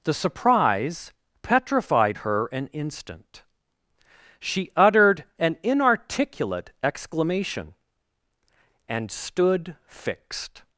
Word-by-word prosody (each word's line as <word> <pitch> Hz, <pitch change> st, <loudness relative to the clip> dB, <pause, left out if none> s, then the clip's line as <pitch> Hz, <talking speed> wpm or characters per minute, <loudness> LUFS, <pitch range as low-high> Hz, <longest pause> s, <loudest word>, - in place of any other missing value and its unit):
The 155 Hz, -, 0 dB
surprise 185 Hz, -, +1 dB, 0.3 s
petrified 245 Hz, -, +2 dB
her 105 Hz, +1 st, -2 dB
an 130 Hz, +1 st, -7 dB
instant: 150 Hz, -1 st, -11 dB, 1.0 s
she 190 Hz, -2 st, -3 dB
uttered 200 Hz, -3 st, +7 dB
an 165 Hz, -1 st, 0 dB
inarticulate 255 Hz, +2 st, 0 dB
exclamation, 160 Hz, -, -3 dB, 1.1 s
and 115 Hz, -3 st, -5 dB
stood 180 Hz, -, -1 dB
fixed. -, -, -9 dB
175 Hz, 80 wpm, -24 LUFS, 140-210 Hz, 1.1 s, uttered